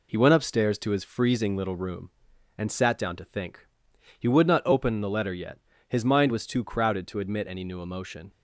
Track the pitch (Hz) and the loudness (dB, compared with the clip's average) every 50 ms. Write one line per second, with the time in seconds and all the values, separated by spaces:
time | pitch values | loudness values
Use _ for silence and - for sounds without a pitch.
0 | _ _ - 107 120 139 160 156 - - - 117 107 107 104 - - 110 104 98 | _ _ 0 4 6 6 6 6 4 0 0 2 2 2 0 0 -2 -2 -2 -2
1 | - - - - 123 123 123 110 110 101 98 95 95 92 92 87 92 92 87 90 | -4 -6 -2 0 2 2 2 2 0 0 0 -2 -2 -4 -4 -4 -4 -6 -6 -8
2 | 90 90 _ _ _ _ - _ _ _ _ - 107 107 - - 127 120 117 - | -12 -16 _ _ _ _ -20 _ _ _ _ -6 -6 -6 0 0 0 0 2 0
3 | 110 92 87 - 101 _ _ 101 92 87 - - _ _ _ _ _ _ _ _ | -4 -6 -6 -8 -12 _ _ -8 -8 -8 -12 -18 _ _ _ _ _ _ _ _
4 | _ - - _ - 120 123 156 165 160 175 143 - 131 135 127 - 123 113 107 | _ -20 -14 _ 0 4 6 6 6 6 4 2 4 2 2 2 2 -2 -2 -2
5 | 101 98 101 107 104 98 92 90 85 - - _ _ _ _ _ _ _ - 123 | -2 -2 -2 -2 -2 -4 -6 -6 -10 -12 -14 _ _ _ _ _ _ _ -4 0
6 | 110 127 139 143 143 135 113 107 - - - 127 110 - - 120 113 110 104 95 | 2 4 4 4 4 4 2 -2 -4 -4 -4 -4 -4 -2 -2 0 0 0 0 -2
7 | 92 - - 104 98 95 104 104 - - 92 92 92 92 92 90 87 87 90 92 | -6 -6 -6 -6 -4 -4 -4 -4 -4 -6 -8 -8 -8 -8 -8 -8 -8 -8 -8 -8
8 | 92 - - 80 87 98 _ _ | -8 -10 -12 -14 -16 -18 _ _